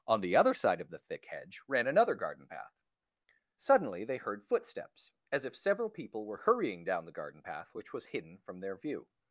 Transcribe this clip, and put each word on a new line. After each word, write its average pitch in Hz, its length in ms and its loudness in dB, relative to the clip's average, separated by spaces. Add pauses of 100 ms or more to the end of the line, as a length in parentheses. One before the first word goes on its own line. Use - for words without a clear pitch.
On 110 140 4
the 92 140 2
other 254 180 8
side 90 280 2
of 78 80 -10
the 82 80 -12
thick - 320 -12
hedge 80 380 -14
ran 127 200 2
another 180 280 4
garden 71 320 -6
path. - 380 -14 (720)
Suddenly 113 480 2
they 127 120 -4
heard 104 260 -6
footsteps, - 680 -4 (200)
as 139 140 -2
if 127 100 -8
several 208 340 0
people 110 360 -8
were 104 120 -6
hurrying 139 480 2
down 85 200 0
the 82 60 -14
garden 76 320 -10
path 82 340 -10
which - 180 -10
was 123 140 -8
hidden 87 320 -8
from 92 220 -14
their 98 160 -4
view. 131 320 -8 (220)